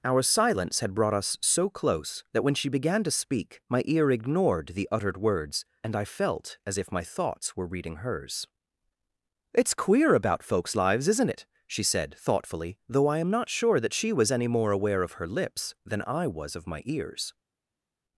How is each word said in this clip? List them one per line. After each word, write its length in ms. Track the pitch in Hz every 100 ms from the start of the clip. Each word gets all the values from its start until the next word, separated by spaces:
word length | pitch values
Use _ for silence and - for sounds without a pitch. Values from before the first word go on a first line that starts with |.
Our 200 | 123 131
silence 560 | 127 - 233 101 90 -
had 160 | 107
brought 180 | 98 107
us 240 | 101 - -
so 280 | - - 170
close 540 | - 147 82 73 - _
that 80 | 117
when 120 | 139
she 140 | 143 143
began 340 | 135 147 208
to 80 | 175
speak, 500 | - - 123 - - _
my 140 | 123
ear 240 | - 160 147
ignored 640 | 123 117 170 180 87 71
the 160 | 87 95
uttered 240 | 107 98
words 480 | 92 110 95 76 - - _
and 120 | 110
I 100 | 107
felt 520 | 104 - 196 87 - -
as 120 | - 95
if 140 | 92
my 120 | 90
thoughts 520 | 87 - 165 - -
were 120 | - 90
reading 300 | 90 85 80
hers. 500 | 120 87 65 - - _ _ _ _ _ _ _ _ _ _
'It's 220 | - 254
queer 400 | - - 233 311
about 260 | 139 101 85
folks' 340 | - 95 -
lives 320 | 107 92 110 147
isn't 220 | 220 202
it?' 180 | - - _ _
she 160 | -
said 320 | 101 98 73 -
thoughtfully 600 | - 107 - 82 85 98 -
though 200 | 131 143
I 100 | 156
am 120 | 175
not 200 | 226 -
sure 320 | - 233 170
that 120 | 113
she 200 | - 220
was 180 | 185 107
any 160 | 123 120
more 240 | 120 110
aware 320 | 101 104 95
of 160 | 90 -
her 80 | 85
lips 480 | 135 180 - - -
than 160 | 101 104 101
I 200 | 147 165
was 280 | 80 73
of 100 | 87
my 160 | 85 76
ears. 480 | 110 151 - - - _ _ _ _ _ _ _ _